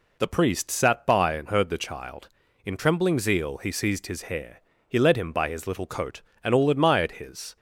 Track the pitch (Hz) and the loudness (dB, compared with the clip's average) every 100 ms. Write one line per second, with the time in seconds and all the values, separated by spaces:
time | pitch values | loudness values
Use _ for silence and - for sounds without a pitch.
0 | _ _ 107 - 156 87 - - 127 117 | _ _ -2 2 2 0 -4 2 2 2
1 | - 110 85 78 73 104 90 82 - 67 | 4 4 4 0 -2 0 0 -2 -6 -10
2 | 64 73 - _ _ _ - 95 151 170 | -12 -14 -20 _ _ _ -10 -2 0 2
3 | 185 147 104 95 76 69 101 - 107 95 | 2 2 2 0 0 -6 -6 -2 -2 -2
4 | - 90 - 85 62 - _ _ _ 120 | -6 -10 -6 -8 -8 -18 _ _ _ 4
5 | 131 117 85 80 78 82 95 92 95 - | 4 4 0 -2 -2 -4 -6 -6 -6 -6
6 | 73 - _ _ 113 127 143 139 160 131 | -6 -8 _ _ 2 2 4 4 4 4
7 | 82 - 65 65 - - | 0 -6 -16 -14 -16 -16